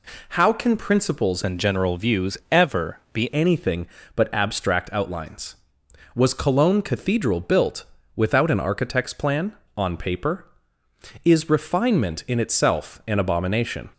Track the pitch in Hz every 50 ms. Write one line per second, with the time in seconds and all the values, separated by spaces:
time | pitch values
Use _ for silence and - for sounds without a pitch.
0 | _ - - - - - - 175 170 208 226 226 - 240 226 - - - 202 208
1 | - - 147 - 113 95 92 92 - 95 92 85 95 104 95 95 95 90 90 87
2 | 101 120 113 95 92 95 - - _ _ 160 170 180 143 - 90 82 80 - -
3 | _ _ _ 110 117 120 - 151 160 180 175 - - 95 85 85 85 - - -
4 | - - - - 113 - - 107 101 101 - - - 98 90 90 - - 101 104
5 | 98 - 90 82 78 - - - - - - _ _ _ _ _ _ _ - -
6 | - - - 117 127 127 - - - 147 131 135 147 175 190 208 202 - 123 -
7 | - - 214 233 185 117 90 85 85 - 180 190 110 78 - - - - - _
8 | _ _ _ - 110 107 - 135 156 160 131 98 67 92 101 - 127 123 - 127
9 | 127 - - - - 143 139 147 175 214 - - _ _ _ - 98 90 87 -
10 | - 95 90 - - 151 180 190 - _ _ _ _ _ _ _ _ _ _ _
11 | - - - - _ 170 165 160 - - 151 147 - - - 180 226 254 226 156
12 | 104 87 80 - - - 123 120 113 - - - 156 127 87 78 - - - -
13 | - - 107 101 92 92 85 85 90 92 104 113 117 - - 73 60 - _